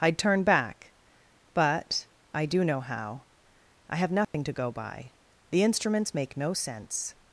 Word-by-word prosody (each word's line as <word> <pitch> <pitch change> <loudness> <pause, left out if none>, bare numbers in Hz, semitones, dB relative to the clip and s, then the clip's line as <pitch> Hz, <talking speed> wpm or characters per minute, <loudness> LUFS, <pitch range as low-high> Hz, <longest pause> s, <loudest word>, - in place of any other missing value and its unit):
I'd 165 0 +4
turn 195 0 +4
back 195 -2 +3 0.6
but - - +2 0.3
I 150 +1 0
do 180 +4 +2
know 150 -6 +1
how. 120 0 -7 0.7
I 150 - -4
have 180 0 +1
nothing 185 -7 0
to 145 - -3
go 125 -3 -3
by. 115 +3 -10 0.4
The 180 +4 +4
instruments 215 -2 +2
make 140 -1 -4
no 150 +5 -1
sense. 125 - -3
155 Hz, 155 wpm, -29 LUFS, 135-190 Hz, 0.7 s, I'd